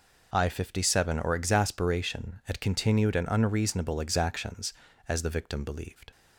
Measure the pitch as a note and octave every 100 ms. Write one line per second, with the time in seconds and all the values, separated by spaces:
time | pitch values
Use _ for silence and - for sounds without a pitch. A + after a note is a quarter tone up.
0 | _ _ _ F#2+ F2+ - F2+ F#2+ F2+ F#2+
1 | F2 D#2+ E2 E2+ F2 G#2 G2+ - F2 F2
2 | - - E2 F2 - - G#2 F#2 A2 G#2+
3 | G#2+ F2+ F2 G#2 G#2+ G#2+ G#2+ F#2+ E2 D#2
4 | D#2 F2 E2 - - - - - - _
5 | - E2 D#2+ D#2+ - D2 C#2 D2+ D#2+ -
6 | - _ _